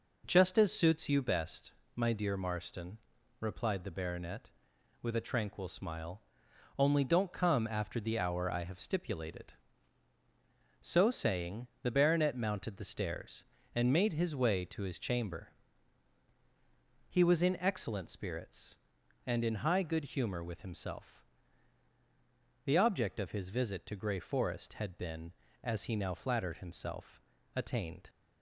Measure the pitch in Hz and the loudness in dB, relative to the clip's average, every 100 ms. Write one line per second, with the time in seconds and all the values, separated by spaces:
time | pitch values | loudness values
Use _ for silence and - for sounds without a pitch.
0 | _ _ - 180 185 - 214 - 165 160 | _ _ 4 6 6 6 4 6 4 4
1 | - 143 123 90 80 - - - _ - | 2 0 2 0 0 -8 -12 -20 _ -2
2 | 120 107 101 98 90 87 - - 87 107 | 0 0 0 0 -2 -2 -4 -8 -8 -10
3 | _ _ _ _ 110 - 113 98 90 87 | _ _ _ _ -4 -2 -2 0 -4 -2
4 | 90 87 87 101 - _ _ _ _ _ | -2 -2 -4 -8 -10 _ _ _ _ _
5 | 120 113 - 123 104 - 92 - 90 80 | -2 -2 -2 -2 -2 -4 -8 -6 -6 -4
6 | 82 95 _ _ _ - - - 139 143 | -6 -10 _ _ _ -20 -14 0 2 4
7 | 131 170 196 - 180 135 110 107 107 117 | 4 2 0 0 2 2 0 -2 -2 -4
8 | 107 110 90 90 90 90 87 92 - 185 | -2 0 0 0 0 -2 -4 -8 -4 -4
9 | - 85 80 - - - _ _ _ _ | -2 -6 -6 -8 -16 -20 _ _ _ _
10 | _ _ _ _ _ _ _ _ - 170 | _ _ _ _ _ _ _ _ 2 4
11 | 208 - 117 90 85 104 123 _ 123 123 | 6 4 2 2 -2 -6 -10 _ 0 4
12 | 147 165 151 127 110 104 - 98 101 - | 4 4 2 2 0 0 -4 -6 -6 -2
13 | 90 82 - - - _ _ 120 123 151 | -2 -2 -6 -12 -12 _ _ 0 2 4
14 | 208 156 175 143 120 95 90 - 98 87 | 2 0 -2 2 2 2 0 -4 -4 -4
15 | - 123 107 82 90 _ _ _ _ _ | -2 -2 -2 -4 -10 _ _ _ _ _
16 | _ _ _ _ _ _ _ _ _ _ | _ _ _ _ _ _ _ _ _ _
17 | - 180 175 170 180 185 185 - - 104 | -2 4 6 6 4 2 -2 -2 -2 -2
18 | 82 - 95 82 90 - - - _ _ | -4 -6 -4 -4 -6 -8 -8 -12 _ _
19 | _ _ - 120 113 107 139 185 160 160 | _ _ -2 0 0 0 0 0 2 -2
20 | 147 139 113 90 85 85 95 85 95 85 | -2 -2 0 0 -4 -6 -6 -6 -4 -6
21 | - - _ _ _ _ _ _ _ _ | -12 -20 _ _ _ _ _ _ _ _
22 | _ _ _ _ _ _ - 151 226 165 | _ _ _ _ _ _ 2 4 4 2
23 | 101 - 92 104 92 110 117 95 - 101 | 0 -2 -4 -4 -2 0 0 -2 -6 -4
24 | 107 98 - 135 98 87 - - 104 87 | -2 -2 -2 0 0 -2 -8 -6 -8 -4
25 | 85 80 82 - - _ - 110 - 110 | -6 -6 -8 -12 -20 _ -4 -2 0 0
26 | 95 87 131 120 92 82 87 - 87 85 | 0 -2 -2 0 -2 -4 -6 -4 -4 -6
27 | - - _ _ _ 131 - 120 85 - | -12 -20 _ _ _ -6 -2 -4 -4 -8
28 | - _ _ _ | -16 _ _ _